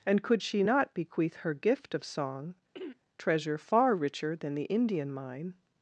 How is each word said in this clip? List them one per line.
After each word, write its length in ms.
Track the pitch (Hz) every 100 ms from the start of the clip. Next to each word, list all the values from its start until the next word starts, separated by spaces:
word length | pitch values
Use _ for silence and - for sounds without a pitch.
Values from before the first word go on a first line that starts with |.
And 180 | - 202
could 180 | - 226
she 240 | - 208
not 320 | 190 277 -
bequeath 440 | - 160 - 165 -
her 180 | 170
gift 400 | 143 202 269 -
of 80 | 156
song, 500 | - - 135 135 156 180 _ - 359 247 _ -
Treasure 400 | - 160 151 151
far 380 | - 220 262 190
richer 400 | 143 - 156 160
than 200 | 147 143
the 100 | -
Indian 440 | 214 240 180 139
mine 440 | 135 131 127 175 185 _ _